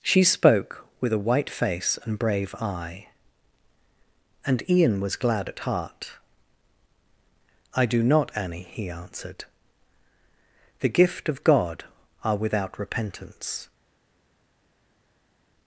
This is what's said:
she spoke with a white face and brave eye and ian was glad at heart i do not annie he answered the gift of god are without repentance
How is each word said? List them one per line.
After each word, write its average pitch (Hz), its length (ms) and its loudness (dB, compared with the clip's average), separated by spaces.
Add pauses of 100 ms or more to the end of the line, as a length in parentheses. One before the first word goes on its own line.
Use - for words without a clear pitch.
she - 220 4
spoke - 600 2 (140)
with 117 140 0
a 107 60 0
white 117 300 0
face - 540 -2
and 107 140 -4
brave 101 380 -2
eye 90 520 -8 (1400)
and 131 240 0
ian 160 300 4
was 98 160 -2
glad 110 340 -2
at - 140 -12
heart - 520 -6 (1600)
i 127 120 4
do 117 180 2
not 143 320 4
annie 92 360 -6
he 98 180 -6
answered 87 560 -12 (1300)
the 123 100 0
gift 175 400 2
of 139 140 -8
god 92 400 4 (400)
are 110 120 2
without 104 440 -2
repentance - 880 -8 (2000)